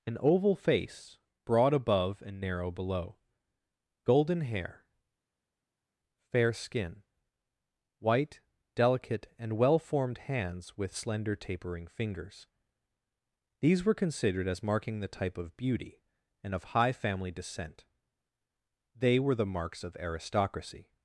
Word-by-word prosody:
An 115 0 -4
oval 190 +8 +6
face, - - -1 0.3
broad 120 +5 +6
above 100 -7 +2
and 100 -1 -12
narrow 90 -1 -3
below, 95 -1 -5 0.8
golden 150 +7 +5
hair, 110 - -6 1.4
fair 115 -2 +4
skin, 105 -5 -6 1.0
white, 120 +7 +1 0.3
delicate, 120 -2 +2
and 110 -1 -4
well 140 +7 +7
formed 135 -6 -2
hands 90 -11 -5
with 100 -1 -5
slender 105 -2 -2
tapering 90 -3 -8
fingers: 105 +1 -7 1.2
these 180 +5 +5
were 220 0 +4
considered 105 - 0
as 90 0 -2
marking 110 +1 -1
the 95 - -5
type 90 -2 -5
of 85 -1 -10
beauty 125 -3 -3 0.4
and 100 -2 -6
of 95 +5 -7
high 120 +2 +6
family 95 -7 -3
descent; - - -10 1.1
they 125 +1 +4
were 135 +1 +3
the 110 -5 -1
Marks 85 -1 -6
of 90 -1 -9
Aristocracy. 90 +4 -3
110 Hz, 120 wpm, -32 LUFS, 95-125 Hz, 1.4 s, well